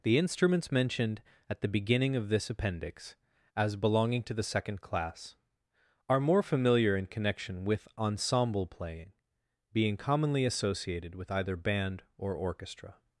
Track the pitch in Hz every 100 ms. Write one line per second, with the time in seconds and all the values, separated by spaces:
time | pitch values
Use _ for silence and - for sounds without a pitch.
0 | 110 123 180 - 180 180 - 131 127 -
1 | 113 107 _ _ _ 104 113 104 101 123
2 | 135 131 104 107 - 113 104 85 82 -
3 | - - _ _ _ - 107 101 107 107
4 | 113 123 - 110 107 101 - 98 - 90
5 | 82 - - _ _ _ _ _ _ _
6 | - 131 143 190 - 139 123 120 110 98
7 | 95 - 104 101 - 92 95 107 - -
8 | 107 104 - 127 123 101 92 - 85 82
9 | 90 _ _ _ _ _ _ 113 107 101
10 | - 147 151 139 127 - 101 95 - 85
11 | 85 90 90 95 95 90 104 101 95 92
12 | - - 98 85 90 - - - 101 -
13 | _ _